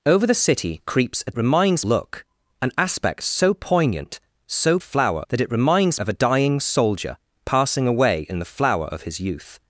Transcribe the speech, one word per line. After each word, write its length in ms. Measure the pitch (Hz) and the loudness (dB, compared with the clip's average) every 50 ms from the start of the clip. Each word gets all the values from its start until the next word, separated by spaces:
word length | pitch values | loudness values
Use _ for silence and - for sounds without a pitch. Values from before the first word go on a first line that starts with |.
| _ | _
Over 220 | 147 175 196 226 | 4 4 4 4
the 80 | 226 240 | 2 2
city 480 | - - - 143 - - 85 80 - _ | 2 2 2 2 0 0 -6 -6 -6 _
creeps 360 | - - 131 127 - - - - | -2 0 0 0 0 -4 -8 -10
a 40 | - - | -8 -4
reminds 480 | 117 113 123 147 170 196 196 180 160 - | -2 0 2 2 2 2 2 2 0 0
look, 400 | 104 117 101 - _ - - - _ _ _ _ _ _ _ | 0 0 0 -2 _ -16 -18 -18 _ _ _ _ _ _ _
an 100 | 131 127 - | -6 -4 -2
aspect 440 | - 185 180 - - - 92 - - | -2 -2 -2 -4 -2 -2 -4 -4 -4
so 320 | - - - - 180 185 208 | -8 -6 0 2 2 2 2
poignant, 680 | _ - - 185 175 160 127 95 73 - - - - _ _ _ _ _ | _ -2 0 2 2 2 2 0 -2 -8 -10 -14 -20 _ _ _ _ _
so 320 | - - - - 160 170 185 | -10 -8 -2 0 2 0 0
flower, 440 | - - - 143 131 107 85 78 - _ | -2 -2 -2 0 0 0 0 -4 -4 _
that 120 | - 117 | -2 -2
it 100 | 120 - | -2 -2
reminds 480 | 117 113 123 147 170 196 196 180 156 | 0 0 2 2 4 4 2 2 0
of 100 | - 101 | -2 -4
a 60 | 107 | -4
dying 500 | 98 _ 131 120 131 135 139 143 143 143 | 0 _ 2 2 2 2 2 2 0 0
soldier 560 | - - - 135 120 107 104 92 - 65 62 _ _ _ _ _ _ | -2 -2 0 2 2 2 0 -2 -6 -10 -10 _ _ _ _ _ _
passing 420 | - 135 131 135 131 - 139 131 123 | -2 0 0 0 0 0 0 0 0
away 380 | 120 117 131 117 92 80 76 - | 2 2 2 2 2 0 -2 -4
in 120 | 92 87 | -4 -6
the 40 | 85 | -6
flower 440 | - - - 135 131 107 85 78 - | -6 -4 -2 0 0 2 0 -2 -6
of 140 | - 78 | -8 -8
his 160 | - 85 80 - | -8 -8 -8 -4
youth. 400 | 92 95 82 76 - - - - _ | -4 -4 -4 -6 -10 -18 -20 -20 _